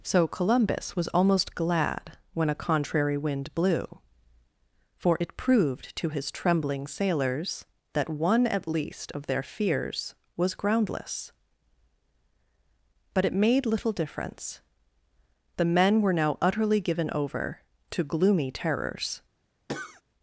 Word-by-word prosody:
So 175 -3 +4
Columbus 215 +6 +1
was 175 -2 -1
almost 190 +1 +4
glad 165 -2 -1 0.2
when 160 -2 +1
a 150 - 0
contrary 145 -2 +1
wind 145 0 -4
blew. 170 0 +2 1.1
For 170 -2 +2
it 175 - -5
proved 190 - +2
to 165 - -1
his 145 -3 -4
trembling 145 -6 0
sailors 155 -3 -1 0.3
that 150 0 0
one 175 +11 +3
at 200 -6 -2
least 160 -2 -4
of 145 0 -9
their 135 0 0
fears 180 -4 -2 0.2
was 180 +2 +1
groundless. 215 +1 -1 1.8
But 190 -1 +3
it - - +1
made 235 +7 +4
little 220 0 +1
difference. 165 -7 -6 1.0
The 175 - +3
men 185 +6 +5
were 195 -3 +3
now 155 -3 +2
utterly 215 +3 +3
given 170 -4 -1
over 145 -2 -3 0.3
to 175 - -1
gloomy 160 -2 +2
terrors. - - -3
170 Hz, 120 wpm, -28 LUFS, 150-195 Hz, 1.8 s, men